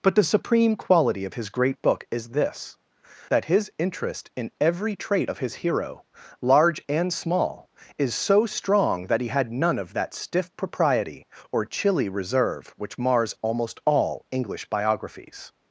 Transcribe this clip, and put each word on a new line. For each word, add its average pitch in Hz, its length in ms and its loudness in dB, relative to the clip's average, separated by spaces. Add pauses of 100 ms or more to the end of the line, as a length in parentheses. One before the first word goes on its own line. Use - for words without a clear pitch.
But 185 120 4
the 208 80 6
supreme 226 540 2
quality 120 480 2
of 95 100 -8
his 107 160 -6
great 131 320 0
book 120 260 0
is 117 200 -6
this - 500 -4 (500)
that 117 160 2
his 196 320 2
interest 143 580 -4
in 127 240 -4
every 175 360 0
trait 185 340 -2
of - 120 -6
his 123 160 -4
hero, 98 500 -4 (360)
large 151 460 4
and 170 260 0
small, 165 560 -2 (280)
is 127 180 0
so 208 320 4
strong 120 600 0
that 113 120 2
he 123 80 -2
had 117 240 -2
none 135 300 0
of 95 140 -8
that 101 200 -4
stiff - 420 -4
propriety 131 720 -2 (240)
or 110 140 0
chilly 135 460 0
reserve 98 680 -2
which 104 220 -8
mars 123 420 0
almost 117 460 -4
all 110 440 0
English 107 380 -4
biographies. 107 840 -4 (180)